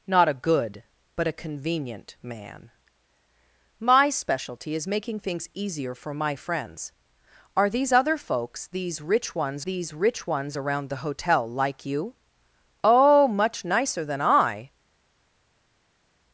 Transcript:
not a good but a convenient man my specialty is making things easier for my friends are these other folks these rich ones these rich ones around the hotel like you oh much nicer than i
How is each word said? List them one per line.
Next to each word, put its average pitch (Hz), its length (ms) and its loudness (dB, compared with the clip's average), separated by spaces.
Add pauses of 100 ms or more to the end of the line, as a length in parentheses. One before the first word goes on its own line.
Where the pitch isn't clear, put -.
not 180 220 6
a 147 40 -2
good 127 500 0 (320)
but 170 120 -2
a 156 60 -2
convenient 147 880 -8
man 107 500 -14 (1080)
my 254 300 6
specialty 143 640 -4
is 156 140 -4
making 208 320 -4
things 175 340 -6
easier 156 400 -6
for 147 200 -10
my 147 220 -2
friends 131 580 -8 (640)
are 202 140 4
these 240 220 0
other 262 260 4
folks - 500 -4
these 180 340 -6
rich 190 340 0
ones 143 300 -4
these 175 340 -6
rich 196 340 -2
ones 143 300 -4
around 143 340 -2
the 139 80 -4
hotel 143 500 0
like 135 380 -4
you 147 300 -4 (680)
oh 277 440 8
much 208 360 0
nicer 185 400 -2
than 143 160 -4
i 143 520 2 (1600)